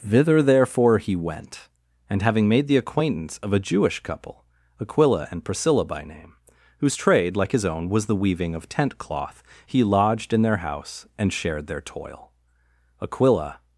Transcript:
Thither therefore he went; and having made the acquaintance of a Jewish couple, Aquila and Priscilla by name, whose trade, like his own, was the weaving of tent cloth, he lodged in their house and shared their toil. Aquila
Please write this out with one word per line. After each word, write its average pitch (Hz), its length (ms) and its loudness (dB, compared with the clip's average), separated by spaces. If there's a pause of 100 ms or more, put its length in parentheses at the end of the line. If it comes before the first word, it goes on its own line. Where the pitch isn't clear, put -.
Thither 151 360 4
therefore 127 560 6
he 101 180 -2
went; 82 540 -8 (400)
and 98 140 -2
having 110 240 -2
made 127 200 0
the 139 100 0
acquaintance 113 600 -6
of 101 160 -6
a 101 60 0
Jewish 170 400 -2
couple, - 440 -14 (360)
Aquila 113 500 0
and 87 160 -10
Priscilla 113 400 -2
by 78 180 -10
name, 80 300 -20 (460)
whose 143 160 0
trade, 95 420 2
like 95 140 0
his 107 140 0
own, 82 220 -2
was 107 200 0
the 110 80 0
weaving 90 400 -2
of 80 120 -10
tent - 300 -4
cloth, - 460 -10 (240)
he 127 160 2
lodged 107 500 2
in 110 100 4
their 110 160 2
house 73 460 -10 (120)
and 98 160 0
shared 76 340 -6
their 73 140 -8
toil. - 500 -14 (720)
Aquila 104 560 2 (180)